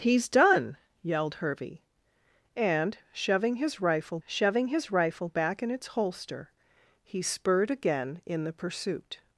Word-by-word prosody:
"He's 245 0 +4
done!" 375 +10 +6 0.3
yelled 155 -3 -1
Hervey, 150 -4 -6 0.7
and 200 -3 +1 0.2
shoving 230 +5 +1
his 300 +2 -2
rifle 165 -1 0
shoving 240 +5 +2
his 310 +1 -2
rifle 175 -1 0
back 165 +6 -1
in 240 - -2
its 255 +1 -6
holster, 210 -6 -5 0.5
he 185 -3 -6
spurred 190 +5 +2
again 150 - -2
in 165 -2 -3
the 160 +1 -5
pursuit. 175 0 -6
185 Hz, 135 wpm, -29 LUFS, 165-240 Hz, 0.7 s, done